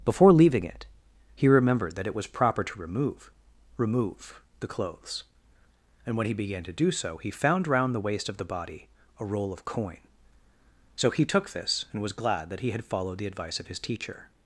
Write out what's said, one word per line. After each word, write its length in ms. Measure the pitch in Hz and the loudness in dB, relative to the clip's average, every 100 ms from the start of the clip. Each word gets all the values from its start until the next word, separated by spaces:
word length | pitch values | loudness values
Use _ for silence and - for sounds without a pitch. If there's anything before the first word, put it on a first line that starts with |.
Before 300 | - - 190 | 0 8 10
leaving 300 | 165 165 120 | 10 8 6
it 240 | 85 - - - _ _ _ | -4 -12 -18 -20 _ _ _
he 120 | - 139 | 2 6
remembered 480 | 135 127 123 87 | 6 6 2 -2
that 120 | 87 101 | -6 -6
it 80 | |
was 120 | 101 - | -6 -10
proper 360 | - 120 107 | 2 2 2
to 160 | 98 101 | -6 -8
remove 520 | 82 101 139 - - _ _ _ _ - | -8 -4 -4 -6 -18 _ _ _ _ -4
remove 640 | 113 123 104 - - - _ _ | 0 0 -2 -6 -20 -20 _ _
the 80 | - | -8
clothes, 560 | - 92 82 - - - _ _ _ _ _ _ _ | -6 -6 -8 -12 -12 -12 _ _ _ _ _ _ _
and 120 | - 113 | -4 -2
when 100 | 110 | -2
he 60 | |
began 300 | 107 101 95 | -2 -4 -6
to 100 | 85 | -8
do 180 | 85 175 | 0 0
so 260 | - 90 82 | 0 -6 -6
he 120 | 101 | -8
found 380 | - 143 185 160 | 0 2 2 2
round 260 | 131 127 | 2 2
the 60 | 120 | 0
waist 280 | 104 104 - | -2 -2 -4
of 100 | 98 | -8
the 80 | |
body 440 | 92 90 85 78 - _ _ - | -8 -8 -8 -14 -20 _ _ -10
a 60 | |
roll 280 | 107 104 101 | -4 -2 -2
of 120 | 90 | -6
coin; 340 | - - 98 85 _ _ _ _ _ _ _ _ _ | -6 -6 -6 -8 _ _ _ _ _ _ _ _ _
so 160 | - 123 | 0 0
he 120 | - | 2
took 280 | 151 - - | 2 2 0
this 340 | 87 - - - | -8 -4 -4 -4
and 80 | 110 | -6
was 120 | 104 | -6
glad 360 | - 113 92 82 | -2 -2 -2 -4
that 120 | 95 | -6
he 100 | 123 | -4
had 120 | 110 | -6
followed 360 | - 95 92 92 | -4 -4 -4 -4
the 80 | 101 | -8
advice 320 | - 82 - | -6 -8 -8
of 80 | - | -8
his 100 | 90 | -10
teacher. 540 | - 113 - - - _ | -6 -6 -8 -14 -20 _